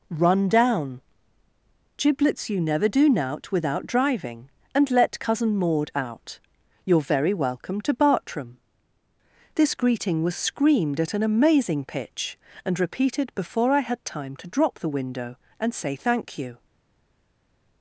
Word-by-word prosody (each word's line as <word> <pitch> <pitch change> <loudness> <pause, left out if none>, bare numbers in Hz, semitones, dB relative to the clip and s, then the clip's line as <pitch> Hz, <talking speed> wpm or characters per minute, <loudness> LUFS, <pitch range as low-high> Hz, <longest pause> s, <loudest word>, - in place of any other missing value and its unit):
'Run 180 +3 +3
down, 210 - +2 0.9
Giblets, 290 -2 +1
you 200 -3 -1
never 160 +5 +1
do 275 +7 +5
nout 150 - 0
without 160 -7 -1
driving, 220 - -1 0.2
and 280 0 +4
let 250 -1 +3
Cousin 225 -1 0
Maud 160 -5 0
out. 130 -5 -6 0.5
You're 165 -6 +3
very 150 +7 +1
welcome 155 +6 -3
to 290 - 0
Bartram.' 150 - 0 1.0
This 305 -2 +3
greeting 205 -10 0
was 175 0 -1
screamed 215 - +2
at 165 +3 -1
an 205 - -1
amazing 220 - +3
pitch, - - -6 0.3
and 185 -1 -1
repeated 260 - -1
before 230 +7 0
I 285 0 +4
had 245 -1 -5
time 135 -3 -7
to 180 - -14
drop 285 - 0
the 160 -3 -3
window, 130 -3 -6 0.2
and 230 +2 -1
say 140 -3 -4
'thank 240 - -2
you.' 125 -4 -8
185 Hz, 140 wpm, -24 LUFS, 145-245 Hz, 1.0 s, do